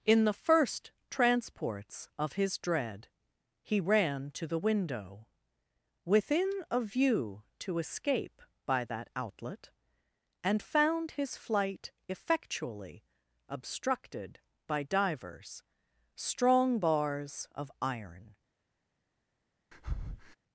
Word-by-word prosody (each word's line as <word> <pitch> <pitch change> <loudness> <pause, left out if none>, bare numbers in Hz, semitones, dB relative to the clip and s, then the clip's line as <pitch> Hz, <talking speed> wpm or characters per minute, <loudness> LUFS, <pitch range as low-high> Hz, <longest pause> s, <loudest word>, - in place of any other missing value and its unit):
In 220 0 +7
the 215 - +4
first 320 +6 +3 0.2
transports 240 - +1
of 150 -1 -2
his 195 -1 +1
dread, 120 - -2 0.5
he 210 - +1
ran 165 -8 +2
to 165 +2 -6
the 165 - -1
window, 130 - -2 0.8
within 290 - +4 0.2
a 245 +1 +2
view 215 - +1 0.2
to 180 -4 -3
escape 250 - -2 0.2
by 130 -3 +2
that 115 0 -7
outlet, 125 -5 -7 0.7
and 205 +3 +2
found 315 +2 +3
his 280 -2 -3
flight 200 -3 -1 0.2
effectually 185 - -3 0.4
obstructed - - -4 0.3
by 150 -1 -1
divers 145 - -2 0.5
strong 255 -1 +4
bars 150 -5 0
of 145 -1 -7
iron. 105 -5 -5
175 Hz, 95 wpm, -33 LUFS, -, 0.8 s, In